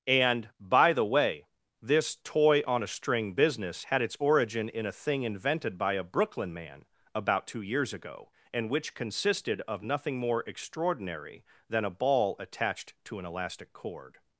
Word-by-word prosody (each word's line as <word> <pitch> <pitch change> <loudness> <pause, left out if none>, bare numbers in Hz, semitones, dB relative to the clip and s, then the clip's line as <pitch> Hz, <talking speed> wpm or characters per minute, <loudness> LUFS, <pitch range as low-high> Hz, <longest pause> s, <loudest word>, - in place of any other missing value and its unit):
And, 125 -4 +5
by 95 -2 +7
the - - +2
way, - - +2 0.3
this 150 +1 +2
toy 150 -1 +5
on 125 -2 +1
a 100 - -4
string 105 +1 -2
business 100 - +1
had 135 -2 +1
its 115 - -2
origin 115 -7 +3
in 110 -2 -5
a 100 - -3
thing 140 +1 -2
invented 115 - -2
by 95 +1 +1
a 95 -2 -2
Brooklyn 95 - -2
man 85 -1 -13 0.3
about - - 0
two 115 - -7
years 130 +7 -2
ago, - - -13 0.2
and 115 -2 -2
which 150 +2 -2
consisted 195 - -1
of - - -5
nothing 145 -1 -3
more 120 -1 0
extraordinary 95 - -5 0.2
than 110 -1 0
a 100 - -1
ball 125 +2 +2
attached - - -4
to 105 - -9
an 90 - -10
elastic 90 +1 -8
cord. - - -12
120 Hz, 165 wpm, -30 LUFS, 100-145 Hz, 0.3 s, by